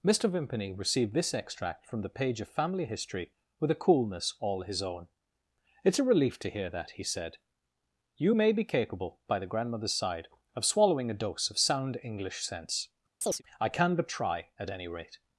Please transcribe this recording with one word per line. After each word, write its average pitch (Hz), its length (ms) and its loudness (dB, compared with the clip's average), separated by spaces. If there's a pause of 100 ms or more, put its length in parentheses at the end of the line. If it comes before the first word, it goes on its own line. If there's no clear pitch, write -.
Mister 214 240 4
Vimpany 127 460 -2
received 104 400 0
this 165 180 2
extract - 540 -6
from 113 160 -4
the 95 80 -6
page 123 320 -2
of 101 60 -6
family 170 380 -2
history - 500 -6 (260)
with 151 100 2
a 156 60 4
coolness 117 640 4
all 98 240 -2
his 95 180 -4
own. 87 280 -6 (760)
"It's 190 160 4
a 269 60 4
relief 190 340 4
to 95 100 -4
hear 95 200 -4
that," 85 220 -6
he 95 120 -12
said. 85 320 -6 (800)
"You 190 180 4
may 220 200 6
be 220 100 2
capable 95 640 -2
(by 101 140 0
the 95 100 -8
grandmother's 113 440 -2
side) 87 340 -4 (260)
of 120 100 -6
swallowing 160 460 4
a 107 40 -2
dose 101 360 -4
of - 80 -4
sound 135 460 0
English 101 400 -6
sense. - 460 -8 (720)
I 110 80 2
can 175 260 2
but 165 140 0
try, 85 400 -4 (100)
at 101 100 -6
any 92 200 -8
rate. 85 320 -10 (180)